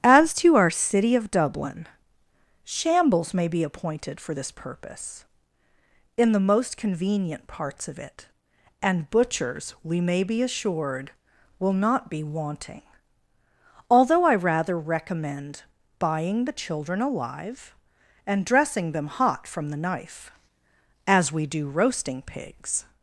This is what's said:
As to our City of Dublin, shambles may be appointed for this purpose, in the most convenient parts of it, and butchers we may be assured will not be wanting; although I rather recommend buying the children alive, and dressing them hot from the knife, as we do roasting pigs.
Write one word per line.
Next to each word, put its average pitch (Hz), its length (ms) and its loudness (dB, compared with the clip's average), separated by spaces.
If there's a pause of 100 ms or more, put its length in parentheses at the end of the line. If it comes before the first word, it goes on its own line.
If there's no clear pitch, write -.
As 277 300 8
to 339 220 6
our 180 160 6
City 214 420 0
of 226 160 0
Dublin, 160 560 -2 (760)
shambles 311 720 2
may 175 120 0
be 165 140 0
appointed 156 580 -6
for - 140 -8
this 135 180 -6
purpose, - 760 -14 (920)
in 233 140 4
the 214 80 4
most 202 380 2
convenient 185 720 -2
parts - 420 -8
of 139 100 -12
it, - 280 -16 (540)
and 180 280 0
butchers 220 760 -2
we 165 160 -2
may 175 240 0
be 226 180 -2
assured 156 680 -4 (480)
will 190 140 0
not 226 360 0
be 156 140 -6
wanting; 151 600 -10 (1080)
although 262 320 6
I 311 120 6
rather 170 440 0
recommend 151 840 -6 (360)
buying 170 460 -2
the 294 80 -6
children 165 480 -6
alive, 170 720 -8 (500)
and 202 200 0
dressing 233 480 2
them 151 140 -4
hot 214 400 0
from 151 220 -6
the 147 80 -6
knife, 165 540 -8 (760)
as 180 260 4
we 156 120 -2
do 147 220 -4
roasting 247 540 -2
pigs. - 640 -10 (180)